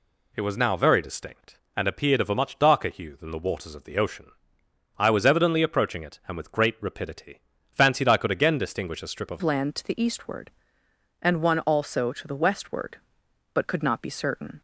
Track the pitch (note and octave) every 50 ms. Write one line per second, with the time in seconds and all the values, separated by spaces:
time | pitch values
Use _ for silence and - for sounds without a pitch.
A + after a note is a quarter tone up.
0 | _ _ _ _ _ _ _ - G#2 G2+ G2+ A2 B2 A2+ F#2+ E2+ A2+ D#3+ C3+ F#2
1 | - D2+ - - - C#2+ - _ _ - - _ _ _ _ - G2 G2 F#2+ -
2 | C#3+ C#3+ C#3 A#2 G2+ F2+ G#2 A2 C3+ - - _ D3 D#3 D3+ - - F2 - -
3 | F2 D#2 C#2+ _ E2 D#2+ D#2+ D#2+ E2 F#2 E2+ E2 - E2 D2 C#2+ _ - - F#2+
4 | G#2+ F#2 - - - - _ _ _ _ _ _ _ _ _ _ _ _ _ -
5 | G2+ A2+ A2 G#2 G2 C3 D3 E3 E3+ E3+ E3 D#3+ D#3+ D#3 - C#3+ G#2+ - - F2
6 | D#2 D2 - - _ - F2+ E2 D#2 - - A2 A2 A2+ - _ G#2 F#2 _ -
7 | F#2+ D#2 D#2 - - - - _ _ _ _ _ _ _ _ - C#3 C3+ B2+ -
8 | C3+ B2 A2+ G#2 - G#2+ G2 F2 C#3+ D#3+ D#3+ C3+ G2 - - - G2 E2 D#2+ -
9 | - - - - G#2 - F2+ F2 F#3 D#3+ D3 C3+ C#3 C#3+ - - - - - -
10 | A3+ A#3 - - - - - - A1 - _ _ _ _ _ _ _ _ _ _
11 | _ _ _ _ - F3 F3 D#3+ D#3 E3+ D#3+ D#3+ - - D#3 D3 D3 - - C#3
12 | B2 A#2+ C#3 - - D#3 C#3 C#3 D#3 F#3 G3+ - - - - - - - - -
13 | _ _ _ _ _ _ _ _ _ _ _ C#3+ C3+ - - D#3+ D#3 C3+ A#2 -
14 | - - - - - C#3+ - _ - - - D3